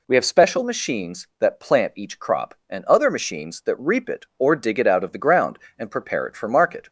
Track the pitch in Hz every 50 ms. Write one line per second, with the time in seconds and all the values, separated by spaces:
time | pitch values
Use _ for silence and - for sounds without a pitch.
0 | _ - 127 127 120 - - 185 170 - - - 240 240 233 - - - 131 104
1 | 90 85 90 - - _ _ _ 117 117 - _ - - 156 127 101 - _ 98
2 | 104 92 - _ - - 95 67 60 _ - _ _ _ 95 95 - - 156 226
3 | 302 269 165 120 - - 92 76 76 82 - - _ - - - 123 156 226 262
4 | - - - - - _ _ _ 131 139 160 151 - 113 104 127 117 101 92 92
5 | 95 87 - 95 107 143 175 175 104 67 - - - - _ _ 120 - - 131
6 | - - - 73 64 - - - - 107 120 151 175 170 - - - -